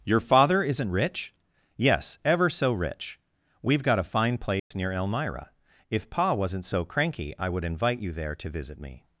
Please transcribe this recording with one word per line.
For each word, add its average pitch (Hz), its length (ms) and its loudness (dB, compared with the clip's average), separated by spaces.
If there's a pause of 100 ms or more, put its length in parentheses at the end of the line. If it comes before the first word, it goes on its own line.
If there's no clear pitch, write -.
"Your 110 160 4
father 147 440 6
isn't 131 280 -2
rich?" - 420 -2 (440)
"Yes, 110 480 2
ever 175 240 4
so 135 240 0
rich. - 460 -6 (420)
We've 139 220 2
got 123 160 4
a 90 40 -2
fine 117 340 0
place - 380 -4
near 95 160 -2
Elmira. 98 600 -4 (380)
If 110 200 -2
pa 185 240 0
wasn't 95 320 -2
so 87 200 -2
cranky 143 520 -4
I 92 120 -4
would 87 140 -2
invite 113 360 -2
you 98 120 -4
there 78 240 -6
to - 140 -10
visit 73 300 -10
me." 67 260 -16 (140)